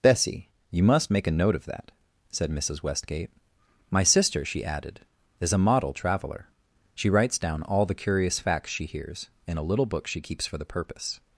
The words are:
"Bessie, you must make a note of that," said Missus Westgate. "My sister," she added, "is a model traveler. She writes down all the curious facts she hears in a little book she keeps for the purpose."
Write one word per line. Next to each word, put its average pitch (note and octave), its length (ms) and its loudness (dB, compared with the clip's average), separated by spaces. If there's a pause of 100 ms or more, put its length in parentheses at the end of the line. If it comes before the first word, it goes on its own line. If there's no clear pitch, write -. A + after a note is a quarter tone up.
"Bessie, - 480 4 (220)
you F2 140 2
must C#3 260 4
make G2+ 160 2
a D#2+ 140 2
note G2 160 2
of - 80 -10
that," - 260 -12 (400)
said D#2 200 -4
Missus D2 340 -6
Westgate. D2+ 460 -6 (600)
"My F#2+ 140 4
sister," F#3+ 400 2
she - 180 -6
added, D2 380 -6 (400)
"is E2+ 100 -2
a G2 80 4
model G2 340 4
traveler. - 540 -4 (480)
She - 140 -2
writes G#2+ 280 4
down D#2 260 -4
all G2 220 2
the F2+ 140 -4
curious F#2+ 400 0
facts E2 320 -2
she - 140 -6
hears - 440 -12 (160)
in E2+ 120 -4
a D2+ 60 -4
little G#2+ 240 0
book E2+ 200 -4
she - 140 -8
keeps - 260 -8
for - 100 -10
the D2 80 -8
purpose." - 540 -10 (180)